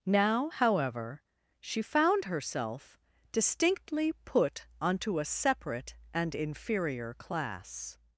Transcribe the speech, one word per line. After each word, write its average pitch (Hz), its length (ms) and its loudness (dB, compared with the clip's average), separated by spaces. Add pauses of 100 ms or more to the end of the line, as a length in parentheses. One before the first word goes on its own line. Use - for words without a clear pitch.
Now, 214 440 4
however, 135 760 0 (360)
she - 220 -4
found 339 440 2
herself 139 720 -4 (340)
distinctly 311 800 0 (120)
put - 400 2 (140)
onto 185 400 0
a 151 60 -2
separate - 720 -2 (180)
and 165 200 -2
inferior 151 800 -4
class. - 840 -8 (200)